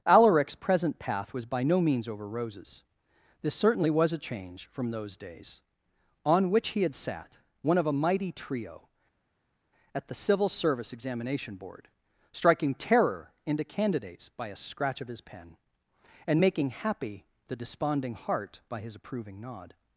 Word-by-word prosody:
Alaric's 175 -11 +8
present 175 -5 +1
path 100 +3 -4
was 125 -2 -6
by 125 +2 -3
no 170 +8 +4
means 140 -9 +2
over 105 -2 -8
roses. 115 -1 -8 0.6
This 150 - 0
certainly 210 -8 +4
was 160 +1 +4
a 165 - -2
change 95 - -10
from 125 -3 -5
those 105 -4 -7
days - - -15 0.6
on 175 +5 +5
which 220 +4 +3
he 210 -3 0
had 165 -6 0
sat, - - -5 0.2
one 170 +5 +4
of 165 - +1
a 150 - +2
mighty 175 +6 +1
trio, 125 -10 -9 1.1
at - - -6
the - - -8
Civil 205 0 +3
Service 135 - 0
Examination 125 -1 -5
Board, 95 0 -15 0.4
striking 165 -5 +4
terror 230 - +3 0.2
into 150 0 -1
candidates 150 - -2
by 120 -3 -9
a 100 - -12
scratch 140 +4 -4
of 135 - -8
his 120 -2 -11
pen, 85 -1 -18 0.7
and 155 +3 +4
making 165 -8 +3
happy 115 - -5 0.2
the 130 - -6
desponding 130 +1 -2
heart 85 - -4
by 115 -3 -8
his 115 0 -11
approving 105 -4 -11
nod. 110 -7 -13
135 Hz, 160 wpm, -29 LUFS, 115-165 Hz, 1.1 s, Alaric's